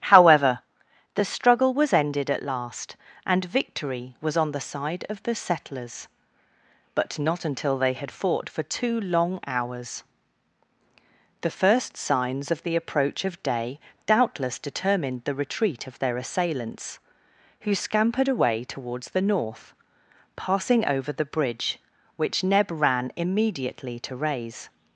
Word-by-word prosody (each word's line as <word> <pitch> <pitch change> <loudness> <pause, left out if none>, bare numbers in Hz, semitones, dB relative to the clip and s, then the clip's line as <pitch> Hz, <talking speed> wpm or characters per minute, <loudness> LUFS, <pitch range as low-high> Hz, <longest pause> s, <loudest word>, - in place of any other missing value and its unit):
However, 155 -9 +9 0.5
the 205 - +2
struggle 245 +5 +4
was 300 -1 +3
ended 145 -1 +2
at - - -1
last, 125 -4 -6 0.3
and 185 0 +2
victory 130 - -3
was 155 0 -2
on 160 -2 +2
the 145 -1 -4
side 150 +6 -5
of 210 -1 -6
the 235 - -1
settlers, 135 - -5 0.9
but - - -1
not 165 +4 -1
until 140 -2 -1
they 130 0 +2
had 140 +2 -8
fought 185 -3 -1
for 155 - -4
two 230 +9 -1
long 180 -2 +1
hours! 125 0 -4 1.4
The 170 - -1
first 210 +9 +3
signs 130 +2 -1
of 165 -2 -1
the 170 -1 -1
approach 150 -3 0
of 190 -1 -5
day 120 +4 -2 0.3
doubtless 215 - +3
determined 145 -6 -1
the 140 - -1
retreat 145 - -2
of 130 -2 -14
their 125 -2 0
assailants, 130 -2 -3 0.6
who 205 -1 +1
scampered 230 +7 +2
away 120 - +2
towards 125 -1 -8
the 185 - +1
North, 190 - -2 0.6
passing 195 +5 +2
over 135 0 0
the 155 - -2
bridge, 140 -6 -1 0.4
which - - 0
Neb 195 0 +4
ran 130 -6 +2
immediately 170 - -2
to 130 - -7
raise. 125 -5 -4
150 Hz, 135 wpm, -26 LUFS, 130-190 Hz, 1.4 s, However